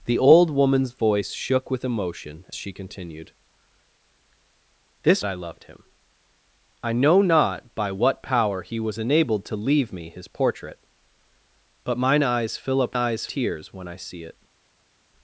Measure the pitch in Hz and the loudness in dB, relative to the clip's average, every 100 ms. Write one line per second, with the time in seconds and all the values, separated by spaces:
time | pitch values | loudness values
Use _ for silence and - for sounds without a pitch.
0 | - 117 135 165 175 139 139 135 131 - | 0 4 8 8 8 4 4 4 0 0
1 | 110 104 98 - - 131 - 127 127 113 | 2 2 -2 -8 -2 -2 0 -4 -2 -2
2 | 90 - 82 80 - - 98 95 92 - | -4 -6 -14 -16 -14 -12 -10 -10 -12 -10
3 | 87 78 80 _ _ _ _ _ _ _ | -12 -12 -14 _ _ _ _ _ _ _
4 | _ _ _ _ _ _ _ _ _ _ | _ _ _ _ _ _ _ _ _ _
5 | 151 190 101 92 85 - - - _ _ | 0 0 -2 -6 -10 -14 -20 -20 _ _
6 | _ _ _ _ _ _ _ _ 120 117 | _ _ _ _ _ _ _ _ -4 2
7 | 143 185 196 160 110 92 - - 104 98 | 4 4 4 4 2 -2 -10 -6 -4 2
8 | 123 - - 127 110 95 90 117 110 107 | 0 0 -2 0 0 -2 -6 -4 -4 -4
9 | 113 151 135 104 - 107 110 147 117 90 | 0 2 2 0 -2 -4 0 0 0 -6
10 | 82 - - - 131 - 78 - _ _ | -10 -14 -16 -2 0 0 -14 -16 _ _
11 | _ _ _ _ _ _ _ _ - 123 | _ _ _ _ _ _ _ _ -6 -2
12 | 127 151 135 120 113 - - 135 123 123 | 0 2 2 0 -2 -6 -2 0 0 0
13 | 120 113 - 143 113 82 - 95 90 87 | -2 -2 -6 -4 -4 -4 -10 -12 -12 -12
14 | - 87 82 - _ _ _ _ _ _ | -14 -12 -14 -16 _ _ _ _ _ _
15 | _ _ | _ _